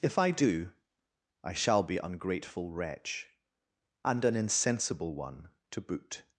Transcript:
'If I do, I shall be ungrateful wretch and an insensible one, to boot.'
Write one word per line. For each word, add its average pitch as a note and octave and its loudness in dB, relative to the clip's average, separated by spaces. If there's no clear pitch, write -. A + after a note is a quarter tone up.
'If D3+ 2
I F#3 6
do, F#2 2
I F2+ -6
shall G#2 4
be F2 0
ungrateful F2+ -4
wretch E2 -6
and B2 0
an A#2 4
insensible A2 0
one, C#2 -10
to - -6
boot.' - -8